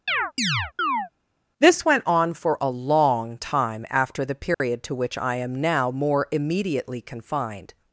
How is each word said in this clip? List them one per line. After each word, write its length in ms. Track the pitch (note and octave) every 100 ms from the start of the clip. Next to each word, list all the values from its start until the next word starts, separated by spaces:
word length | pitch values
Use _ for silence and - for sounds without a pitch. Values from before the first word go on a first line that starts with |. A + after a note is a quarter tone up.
| - - G#5+ - G#3 - A5+ - C6+ B5 F#5 _ _ _ _ _
This 260 | D#4+ E4+ D#4+
went 180 | C#4 -
on 280 | E3+ E3
for 260 | E3 E3 D3+
a 100 | C3+
long 680 | B2 B2+ D#3 D3 A#2+ A#2 A#2
time 480 | - C#3+ A#2 A2 A2
after 360 | C3+ C3 -
the 100 | C3+
period 480 | C#3 - E3+ B2+ A#2+
to 100 | -
which 220 | B2+ B2 -
I 200 | B2+ B2
am 240 | B2 C3
now 320 | D#3+ D#3 B2+
more 340 | C3 D3 C#3+ -
immediately 680 | D3+ D3 F3+ G3 C3+ - B2
confined. 760 | - A#2+ - D3 A#2 G2+ D#2+ _ _